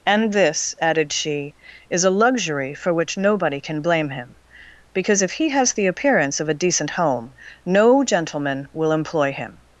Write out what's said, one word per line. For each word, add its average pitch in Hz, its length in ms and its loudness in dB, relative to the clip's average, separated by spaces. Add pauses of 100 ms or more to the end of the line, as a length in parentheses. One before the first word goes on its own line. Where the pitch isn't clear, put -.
"And 214 300 2
this," 175 480 2
added 156 320 0
she, 147 400 -4 (340)
"is 180 160 0
a 190 60 4
luxury 185 640 0
for 180 180 -4
which 165 260 -2
nobody 185 440 0
can 151 200 -6
blame 160 280 0
him, 123 260 -10 (600)
because 196 260 2
if 185 120 -2
he 320 160 -2
has 269 240 0
the 208 120 -2
appearance 180 540 0
of 156 100 -2
a 156 60 0
decent 156 340 -2
home, 131 460 -2 (320)
no 226 360 6
gentleman 143 720 -2
will 156 200 0
employ 151 380 0
him." 117 280 -12 (220)